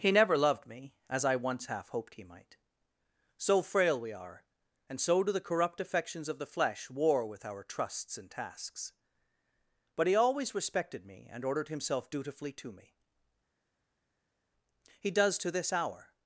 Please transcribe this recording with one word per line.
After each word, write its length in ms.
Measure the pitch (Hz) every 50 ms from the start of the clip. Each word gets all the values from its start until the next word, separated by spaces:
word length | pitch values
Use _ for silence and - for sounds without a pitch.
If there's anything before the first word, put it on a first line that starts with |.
He 100 | - 196
never 240 | 196 208 220 196 170
loved 300 | 143 147 147 135 - -
me, 300 | 117 110 127 135 139 _ _ _ _
as 120 | 131 131 131
I 120 | 135 131
once 320 | 127 120 127 127 123 -
half 220 | - 117 101 92 -
hoped 260 | - 120 110 - -
he 80 | - 98
might 340 | 90 87 95 98 _ - _ _ _ _ _ _ _ _ _ _ _ _ _ _ _ _
so 240 | _ - - 196 190
frail 380 | 170 - - 196 180 170 147 123
we 140 | 117 113 104
are, 320 | 92 92 90 82 - _ _ _ _ _ _ _ _ _ _
and 120 | 135 127
so 220 | - - 170 185 190
do 80 | 196
the 160 | 196 190 -
corrupt 320 | - 170 165 170 175 - -
affections 500 | 185 - - 175 165 - - 170 151 151
of 100 | 143 131
the 60 | 147
flesh 420 | - - 175 156 120 104 - - -
war 360 | 127 135 151 160 147 127 113
with 180 | 107 104 - -
our 200 | 110 101 101 95
trusts 540 | - - - 123 - - - - - -
and 120 | 113 98 90
tasks; 600 | - - 117 104 - - - - _ - - - _ _ _ _ _ _ _ _ _ _ _ _ _ _ _ _ _ _ _ _ _
but 120 | - 160
he 80 | 180 190
always 400 | 214 240 254 269 285 269 - -
respected 500 | 202 - - - 190 165 - - 110 90
me 220 | 98 95 104 120 120
and 140 | - 123 127
ordered 220 | 131 139 156 151
himself 420 | 151 156 147 - - 147 127 - _
dutifully 420 | - 143 135 147 135 - 143 143
to 200 | 139 - - 123
me. 240 | 101 90 95 _ _ _ _ _ _ _ _ _ _ _ _ _ _ _ _ _ _ _ _ _ _ _ _ _ _ _ _ _ _ _ _ _ _ _ _ _ _ _ _ - - _
He 80 | - 202
does 260 | 175 202 202 202 180 -
to 120 | - 180
this 180 | 165 180 175 -
hour 440 | 190 175 165 120 90 - - _ _ _ _